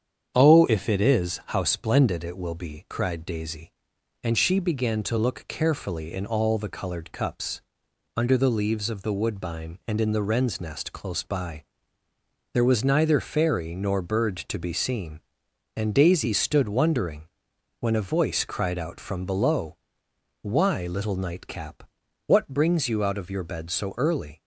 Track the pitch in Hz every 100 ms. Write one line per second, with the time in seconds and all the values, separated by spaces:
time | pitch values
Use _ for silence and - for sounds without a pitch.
0 | _ _ _ 123 143 165 165 107 - 98
1 | 110 120 90 - - 104 87 - 117 127
2 | 123 87 82 92 87 82 82 78 - -
3 | 98 85 80 82 80 78 80 _ _ _
4 | _ _ 117 117 - 190 180 135 123 110
5 | 104 113 117 - - - 160 147 - 82
6 | 80 95 104 110 110 110 101 - 92 87
7 | 85 - 101 - - - _ _ _ _
8 | _ - 120 131 131 110 104 110 104 104
9 | 110 101 113 101 87 82 80 82 - 107
10 | 110 107 101 117 131 - - - - -
11 | 98 87 - 95 90 76 _ _ _ _
12 | _ _ _ _ _ 123 123 117 131 143
13 | 156 143 - 151 160 104 82 87 98 98
14 | 87 110 113 92 - - 87 85 - 120
15 | 85 76 _ _ _ _ _ - 110 107
16 | 160 180 - 104 - 147 110 104 160 139
17 | 87 76 78 _ _ _ _ _ 117 113
18 | 98 165 135 - - - 92 90 82 -
19 | - 90 92 95 127 151 80 - _ _
20 | _ _ _ _ 104 120 196 131 87 95
21 | 104 95 92 85 - - 78 - - _
22 | _ _ - 202 - 135 165 175 - 107
23 | 101 98 87 98 82 82 85 - 98 -
24 | 147 151 76 76